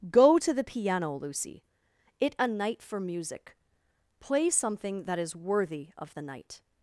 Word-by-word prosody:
"Go 275 - +9
to 330 -1 +1
the 270 -1 -1
piano, 185 - -2
Lucy. 140 0 -6 0.6
It 280 +2 +1
a 250 - +4
night 215 0 -3
for 210 -2 -7
music. 175 -3 -8 0.6
Play 285 +5 +1
something 205 - 0
that 180 -1 -3
is 170 0 -4
worthy 170 -4 -2
of 155 0 -13
the 150 - -10
night." 135 -3 -13
195 Hz, 160 wpm, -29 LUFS, 165-245 Hz, 0.6 s, Go